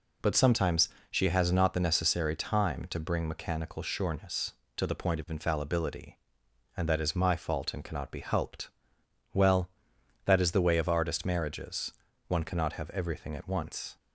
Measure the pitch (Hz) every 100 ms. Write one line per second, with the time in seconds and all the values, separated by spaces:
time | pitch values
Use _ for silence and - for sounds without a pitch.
0 | _ _ 104 - 127 113 92 82 - -
1 | _ - 92 90 87 92 92 90 87 -
2 | - 90 78 80 - 107 98 73 - 87
3 | 80 85 80 80 - 80 80 - 76 -
4 | 92 78 - - - _ _ - 90 -
5 | 92 80 76 80 87 78 73 85 78 -
6 | - - _ _ _ _ _ - 82 78
7 | 76 85 92 85 - 76 69 76 - 78
8 | 69 71 - 101 73 - - _ _ _
9 | _ _ _ 98 95 92 87 _ _ _
10 | _ _ - 92 87 98 87 85 82 82
11 | 82 - 92 87 78 76 71 - - _
12 | _ _ _ 87 82 87 78 - 76 95
13 | 85 76 78 76 - 92 - - - -
14 | _